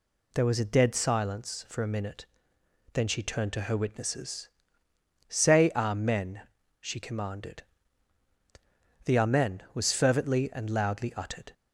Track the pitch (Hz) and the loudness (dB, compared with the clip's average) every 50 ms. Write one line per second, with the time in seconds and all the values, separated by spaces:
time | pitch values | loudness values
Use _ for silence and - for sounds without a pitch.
0 | _ _ _ _ _ _ _ 139 123 120 117 117 117 107 - 135 127 120 - - | _ _ _ _ _ _ _ 0 2 2 2 0 -2 2 4 4 4 4 2 0
1 | - 131 120 110 107 101 98 107 - - - - - - - - 113 107 107 107 | 0 2 0 0 0 -2 -4 -6 -8 -10 -12 -12 -12 -10 -6 -4 -4 -2 -2 -2
2 | 101 101 - - - _ _ _ _ _ _ _ _ _ _ _ _ - _ 131 | -4 -6 -10 -12 -20 _ _ _ _ _ _ _ _ _ _ _ _ -4 _ -2
3 | 113 107 - - 104 - - 120 107 101 - 107 95 - 113 104 107 104 - - | 0 0 -2 -4 -6 -4 -4 -2 -4 -2 -4 -6 -2 -2 0 0 -2 -4 -4 -6
4 | 113 - - - - - - - - - _ _ _ _ _ _ _ _ _ _ | -6 -6 -6 -6 -10 -10 -10 -12 -12 -16 _ _ _ _ _ _ _ _ _ _
5 | _ _ _ _ _ _ - - - 156 156 160 165 165 - 120 113 107 104 101 | _ _ _ _ _ _ -2 2 6 6 8 8 6 4 2 0 -2 0 -2 0
6 | 107 113 113 101 95 92 95 101 - _ _ _ _ _ _ _ - - - 113 | 0 2 0 0 -2 -4 -10 -14 -16 _ _ _ _ _ _ _ -12 -10 -10 -10
7 | - - 117 110 104 98 98 98 104 95 - - - _ _ _ _ _ _ _ | -8 -8 -6 -6 -4 -6 -6 -8 -12 -12 -14 -16 -20 _ _ _ _ _ _ _
8 | _ _ _ _ _ _ _ _ _ _ _ - _ _ _ _ _ _ _ _ | _ _ _ _ _ _ _ _ _ _ _ -20 _ _ _ _ _ _ _ _
9 | - - 127 117 110 110 120 147 135 104 92 98 - - _ 127 113 - - - | 0 2 4 4 4 4 4 4 4 2 -2 -8 -14 -8 _ -2 -2 -2 2 4
10 | 143 131 127 143 - 139 131 131 135 139 - 131 110 107 110 110 104 101 101 - | 4 4 4 4 2 2 0 0 0 -2 -6 -8 -6 -2 0 0 0 0 -2 -2
11 | - 120 - - 90 - - - - - - _ _ _ | -6 -6 -6 -8 -8 -8 -12 -14 -14 -20 -20 _ _ _